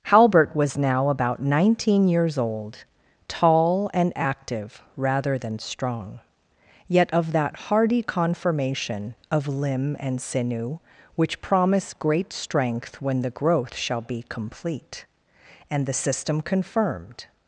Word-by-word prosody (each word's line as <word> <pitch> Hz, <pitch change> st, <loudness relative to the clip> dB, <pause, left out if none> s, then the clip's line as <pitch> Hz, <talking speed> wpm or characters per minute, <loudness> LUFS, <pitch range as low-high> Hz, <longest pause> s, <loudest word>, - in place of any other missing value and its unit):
Halbert 200 Hz, -8 st, +7 dB
was 145 Hz, -2 st, +1 dB
now 135 Hz, 0 st, +2 dB
about 125 Hz, -4 st, -1 dB
nineteen 195 Hz, -, +4 dB
years 170 Hz, -3 st, +2 dB
old, 110 Hz, -3 st, -4 dB, 0.4 s
tall 170 Hz, +4 st, +4 dB
and 175 Hz, -1 st, +2 dB
active 130 Hz, -5 st, -4 dB, 0.2 s
rather 135 Hz, +1 st, 0 dB
than 115 Hz, -3 st, -7 dB
strong, 115 Hz, -2 st, -6 dB, 0.7 s
yet 180 Hz, -2 st, +3 dB
of 165 Hz, -1 st, +1 dB
that 150 Hz, -3 st, 0 dB
hardy 225 Hz, +3 st, +2 dB
conformation 140 Hz, -, -2 dB, 0.2 s
of 150 Hz, -2 st, 0 dB
limb 140 Hz, 0 st, -2 dB
and 130 Hz, -2 st, -4 dB
sinew, 120 Hz, +3 st, -4 dB, 0.4 s
which 165 Hz, -2 st, 0 dB
promise 190 Hz, 0 st, +2 dB
great 155 Hz, +5 st, -1 dB
strength 125 Hz, -5 st, -3 dB
when 135 Hz, -2 st, -1 dB
the 130 Hz, -, -3 dB
growth 145 Hz, -1 st, 0 dB
shall 120 Hz, -2 st, -2 dB
be 120 Hz, 0 st, -8 dB
complete, 125 Hz, +6 st, -8 dB, 0.7 s
and 145 Hz, -2 st, 0 dB
the 135 Hz, -, -3 dB
system 145 Hz, +4 st, -1 dB
confirmed. 185 Hz, -, -2 dB
145 Hz, 125 wpm, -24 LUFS, 125-170 Hz, 0.7 s, Halbert